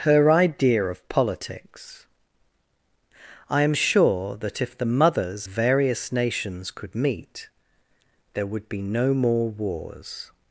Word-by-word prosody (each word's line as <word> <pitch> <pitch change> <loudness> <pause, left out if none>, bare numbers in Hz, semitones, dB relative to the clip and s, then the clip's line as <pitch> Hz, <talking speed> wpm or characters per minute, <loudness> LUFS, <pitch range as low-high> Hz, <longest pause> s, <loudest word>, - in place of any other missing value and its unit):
Her 150 0 +6
idea 140 - +4
of 90 -1 -8
politics - - -4 1.4
"I 145 - +3
am 150 +1 +3
sure 95 -7 +3
that 105 -1 -6
if 125 -1 -4
the 125 - -4
mothers 115 - +1
various 120 +5 +1
nations 105 -7 -3
could - - -13
meet, - - -4 0.8
there 100 -1 -3
would 110 +1 -8
be 100 -1 -6
no 120 +7 0
more 115 -3 +1
wars." 105 -6 -8
115 Hz, 120 wpm, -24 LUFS, 100-135 Hz, 1.4 s, Her